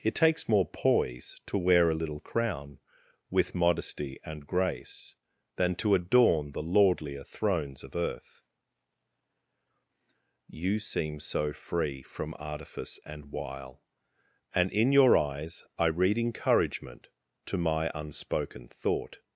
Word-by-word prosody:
(It 110 - 0
takes 160 -4 +3
more 100 -4 +5
poise 60 0 0
to - - -2
wear 90 -2 +5
a 80 - +1
little 80 -2 -4
crown 75 - -3 0.5
With - - +1
modesty 85 -5 0
and 75 -2 -8
grace 90 0 -2 0.4
Than 90 0 +2
to 105 +1 +3
adorn 85 - +4
the - - -4
lordlier 80 -6 +2
thrones 80 -10 -2
of 65 - -12
earth.) 85 0 -4 2.1
You 95 +6 -1
seem 75 -7 -2
so 75 0 0
free 75 -6 -3
from 75 +4 -7
artifice 75 +1 -6
and 75 -1 -9
wile: 70 -2 -8 0.7
And 90 0 +3
in 115 +5 +3
your 140 -2 +8
eyes 75 +3 -2
I 85 - +2
read 90 +6 +2
Encouragement 115 0 0 0.4
to - - -2
my 80 -1 0
unspoken 75 -4 -5
thought. - - -3
80 Hz, 125 wpm, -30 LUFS, 75-95 Hz, 2.1 s, your